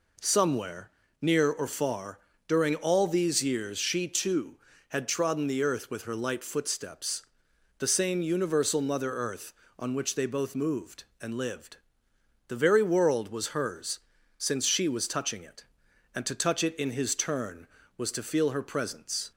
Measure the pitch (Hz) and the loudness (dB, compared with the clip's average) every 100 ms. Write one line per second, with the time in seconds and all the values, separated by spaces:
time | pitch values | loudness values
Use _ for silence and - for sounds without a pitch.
0 | _ - - 208 180 127 95 87 101 _ | _ -8 2 4 4 2 -4 -10 -14 _
1 | _ _ 151 165 147 151 135 - 143 104 | _ _ 2 4 4 0 -4 0 -2 -2
2 | 98 95 _ _ - 160 156 151 160 185 | -8 -14 _ _ 0 2 2 0 2 4
3 | 196 175 175 135 135 120 104 104 - 175 | 4 2 2 0 0 -2 -4 -4 -2 -2
4 | 180 - 190 175 110 - _ - _ 139 | -2 -2 0 -2 -2 -14 _ -20 _ -6
5 | 127 - 165 156 143 131 143 120 - 113 | -2 0 0 0 0 0 0 -2 -6 -8
6 | 117 113 127 123 - 147 143 - 92 85 | -6 -4 -2 -4 -4 -4 -4 -6 -8 -8
7 | - - _ _ _ _ _ _ 131 - | -6 -6 _ _ _ _ _ _ 0 2
8 | 185 180 165 175 180 156 143 156 139 139 | 2 0 0 0 2 2 4 2 2 0
9 | 131 123 120 95 - _ _ - 123 131 | -2 -2 -4 -6 -14 _ _ -6 -4 -2
10 | 135 - 131 139 135 131 151 131 - - | -2 0 0 0 -2 -2 0 -2 -6 -18
11 | - _ 113 117 127 90 - - _ _ | -20 _ -6 -4 -4 -6 -14 -20 _ _
12 | _ _ _ _ _ 120 160 214 202 180 | _ _ _ _ _ 4 8 8 6 6
13 | 170 123 101 113 - 156 127 82 - - | 6 4 0 -6 -4 -2 -2 -4 -8 -8
14 | _ _ _ _ - 139 - - 175 117 | _ _ _ _ -2 0 2 2 2 0
15 | - 143 135 104 82 - - _ _ _ | -2 -2 -4 -6 -12 -20 -20 _ _ _
16 | _ 127 123 135 170 165 165 160 139 123 | _ -8 -6 0 0 2 0 0 -4 -2
17 | 127 - - 143 104 85 85 _ _ - | -2 -2 -2 -2 -4 -10 -20 _ _ -6
18 | 120 - - 156 151 135 135 143 110 80 | -6 -6 -2 2 2 0 -4 -4 -4 -8
19 | - - - | -8 -8 -6